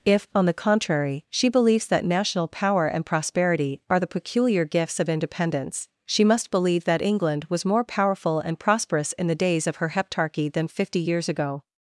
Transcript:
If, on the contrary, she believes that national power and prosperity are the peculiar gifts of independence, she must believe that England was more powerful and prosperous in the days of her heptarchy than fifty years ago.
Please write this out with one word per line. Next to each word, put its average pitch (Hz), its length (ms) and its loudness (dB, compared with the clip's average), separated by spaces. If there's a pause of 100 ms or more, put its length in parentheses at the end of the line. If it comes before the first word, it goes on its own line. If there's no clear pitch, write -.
If, 202 280 2
on 190 140 4
the 170 60 2
contrary, 151 760 0
she - 180 0
believes 233 400 4
that - 180 0
national 175 420 0
power 196 400 0
and 160 180 -2
prosperity 160 840 -2
are 180 100 2
the 190 80 -2
peculiar 208 580 0
gifts 165 340 -2
of 165 80 0
independence, 160 800 -4 (180)
she - 160 2
must 220 260 2
believe 180 360 0
that 165 180 0
England 170 460 0
was 175 140 -2
more 214 200 0
powerful 196 560 -2
and 165 200 -6
prosperous 175 540 0
in 180 140 -2
the 165 80 0
days 170 320 0
of 160 80 -2
her 165 140 -4
heptarchy 156 600 -2
than 160 160 -2
fifty - 320 -4
years 170 300 -2
ago. 143 340 -4 (220)